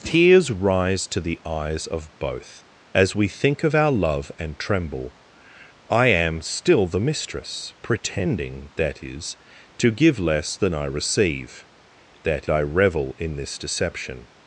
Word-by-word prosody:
Tears 175 -2 +7
rise 95 -2 +1
to 100 - -3
the 85 -1 -5
eyes 80 -1 -5
of 80 -1 -7
both - - -8 0.3
as 95 0 +4
we 105 0 +2
think 140 - 0
of 160 -1 +2
our 150 -1 +5
love 80 - -1
and 80 -3 -9
tremble. 75 -11 -4 0.8
I 120 +3 +5
am 85 -7 +3
still 90 - +2
the 90 +1 -2
mistress, 150 +8 -4
pretending, 65 +3 -3
that - - -3
is, 65 +4 -9 0.4
to 120 - +4
give 150 +4 +4
less 80 -4 -1
than - - 0
I 75 -2 -3
receive, 70 -2 -1 0.6
that - - -2
I 75 -1 +2
revel 75 -3 +1
in 80 -3 -6
this 70 -1 -7
deception. 65 -1 -5
85 Hz, 145 wpm, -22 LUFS, 75-105 Hz, 0.8 s, Tears